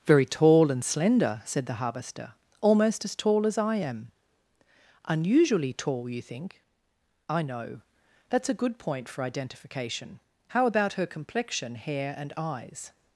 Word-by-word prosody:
"Very 145 Hz, -5 st, +8 dB
tall 160 Hz, +1 st, +7 dB
and 125 Hz, -2 st, -3 dB
slender," 155 Hz, -, +2 dB
said 140 Hz, -4 st, -3 dB
the 130 Hz, -, -5 dB
Harvester. 125 Hz, +1 st, -7 dB, 0.3 s
"Almost 215 Hz, 0 st, +4 dB
as 205 Hz, -, -5 dB
tall 215 Hz, 0 st, +2 dB
as 215 Hz, 0 st, 0 dB
I 220 Hz, +1 st, +1 dB
am." 120 Hz, -, -6 dB, 0.9 s
"Unusually 175 Hz, -, +3 dB
tall 125 Hz, -4 st, -4 dB
you 120 Hz, 0 st, -7 dB
think?" 165 Hz, +11 st, -13 dB, 0.7 s
"I 170 Hz, +2 st, 0 dB
know!" 120 Hz, -5 st, -9 dB, 0.5 s
"That's 255 Hz, +1 st, 0 dB
a 265 Hz, -, 0 dB
good 245 Hz, -1 st, -2 dB
point 130 Hz, -6 st, -6 dB
for 135 Hz, -, -7 dB
identification. 130 Hz, -1 st, -8 dB, 0.3 s
How 250 Hz, +2 st, +2 dB
about 210 Hz, -4 st, +2 dB
her 185 Hz, -2 st, -2 dB
complexion, 160 Hz, -, -5 dB
hair, 140 Hz, +4 st, -5 dB
and 145 Hz, +1 st, -9 dB
eyes?" 160 Hz, 0 st, -8 dB
155 Hz, 145 wpm, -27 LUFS, 130-215 Hz, 0.9 s, Very